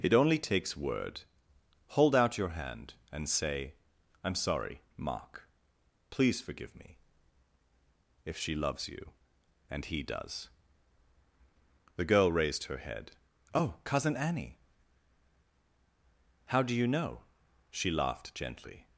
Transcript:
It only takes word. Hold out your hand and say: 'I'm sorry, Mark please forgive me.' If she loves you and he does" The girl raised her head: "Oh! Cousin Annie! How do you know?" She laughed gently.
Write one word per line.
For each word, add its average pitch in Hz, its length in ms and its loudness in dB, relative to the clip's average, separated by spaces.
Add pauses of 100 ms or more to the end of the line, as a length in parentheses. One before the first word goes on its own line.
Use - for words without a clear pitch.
It 92 120 4
only 151 260 6
takes 95 360 -2
word. 57 460 -4 (680)
Hold 143 260 6
out 120 220 6
your 95 120 0
hand 64 460 -8 (160)
and 76 180 -4
say: 71 460 -2 (480)
'I'm 92 120 -2
sorry, 65 460 -2 (160)
Mark - 500 -8 (640)
please 127 300 2
forgive - 340 -12
me.' - 220 -20 (1300)
If 80 120 -6
she - 160 -4
loves 73 340 -2
you - 260 -14 (580)
and 69 140 -6
he 76 180 -4
does" - 460 -8 (1500)
The 92 100 0
girl 98 260 8
raised 80 340 2
her 67 120 -6
head: 62 360 -10 (420)
"Oh! 151 280 0
Cousin 139 320 0
Annie! 135 440 -6 (1900)
How 131 160 4
do 123 120 0
you 120 120 4
know?" 123 360 -2 (480)
She - 200 -2
laughed 67 440 0
gently. 58 520 -12 (120)